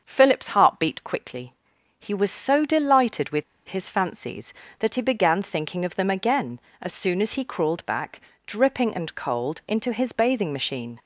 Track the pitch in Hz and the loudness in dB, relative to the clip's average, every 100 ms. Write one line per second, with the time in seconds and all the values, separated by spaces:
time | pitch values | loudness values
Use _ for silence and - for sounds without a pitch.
0 | _ - 269 - - 208 175 - 160 - | _ 6 6 6 2 6 6 4 -4 -4
1 | - - - 123 123 _ _ _ _ _ | -6 -6 -6 -12 -12 _ _ _ _ _
2 | - 202 202 - - 285 302 311 285 269 | -8 -2 0 0 2 2 4 2 6 4
3 | 247 - 143 151 - _ - 190 - 202 | 4 -2 -2 -2 -4 _ -8 -8 -2 -2
4 | 185 - 120 - - - - - 220 - | -2 -4 -10 -10 -14 -20 -20 -4 -2 0
5 | 240 226 175 175 196 - 151 180 175 - | -2 2 2 2 -2 -6 -4 -4 -4 -2
6 | 190 190 226 262 135 123 _ _ 180 - | -2 0 0 0 -2 -10 _ _ -10 -4
7 | 190 180 214 - 262 - 160 165 - 113 | -2 0 0 -2 -6 -2 0 0 -4 -6
8 | 151 - - _ - 208 269 262 233 - | -6 -14 -20 _ -12 0 0 2 -2 -2
9 | - - - 120 127 160 - 220 247 214 | -8 -6 -4 -2 -2 -6 -4 -2 -2 -2
10 | 247 - 240 254 175 139 - 135 120 117 | -2 2 2 2 -2 -2 -4 -6 -8 -12